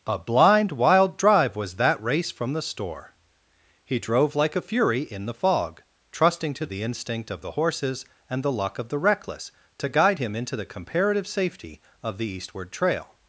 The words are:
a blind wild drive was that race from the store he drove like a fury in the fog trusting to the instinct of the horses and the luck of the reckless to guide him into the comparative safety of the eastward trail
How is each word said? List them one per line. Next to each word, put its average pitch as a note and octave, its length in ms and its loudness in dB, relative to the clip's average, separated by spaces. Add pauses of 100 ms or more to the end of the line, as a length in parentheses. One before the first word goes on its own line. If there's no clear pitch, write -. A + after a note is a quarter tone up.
a G#2 100 -2
blind F3 540 4
wild F3 440 4
drive F#3 400 4
was G2 200 -4
that B2+ 260 2
race C3+ 300 -2
from B2 220 -4
the D#3 100 -4
store E2 500 -8 (720)
he B2 140 -2
drove B2+ 360 2
like D3+ 200 0
a F3 60 0
fury E3 400 0
in G2+ 260 -8
the A#2+ 60 -6
fog A2 500 0 (280)
trusting D#3+ 440 2
to A#2 120 -6
the G2 160 -6
instinct A2+ 480 -6
of F#2 120 -6
the F2 100 -8
horses C#3+ 540 -2 (240)
and C3 120 -2
the C#3 100 0
luck G2 260 -2
of A#2 100 -6
the D3 100 -4
reckless F3 540 -2 (240)
to C#3 140 -4
guide F3+ 280 4
him G#2+ 180 -2
into A#2+ 200 -4
the G2+ 100 -6
comparative F#3+ 600 -4
safety E3+ 540 -6 (200)
of A2 140 -6
the A2+ 100 -4
eastward F#2+ 460 -8
trail D3 420 -2 (160)